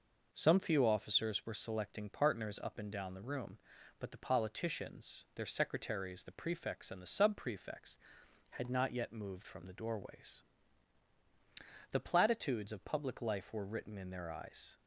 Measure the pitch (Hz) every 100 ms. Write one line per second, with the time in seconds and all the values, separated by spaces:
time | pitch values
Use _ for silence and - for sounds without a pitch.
0 | _ _ _ - - 190 - 151 120 107
1 | - - 110 104 - 107 - 110 101 -
2 | 104 - 151 117 107 101 107 - 104 101
3 | 95 92 113 143 92 117 - - - _
4 | 127 - - 131 110 - - - 98 98
5 | - - - - 107 - 151 135 - 104
6 | 95 90 - - 165 170 - 92 - 95
7 | 90 - 214 208 - 101 - - - -
8 | - - - - _ - 120 127 131 123
9 | 120 113 101 92 - 95 95 92 113 110
10 | - - - - _ _ _ _ _ _
11 | _ _ _ _ _ - - - - 135
12 | - 170 214 226 - 117 104 104 - 147
13 | 143 - 117 101 - 107 98 107 - 104
14 | 92 90 85 80 - - - -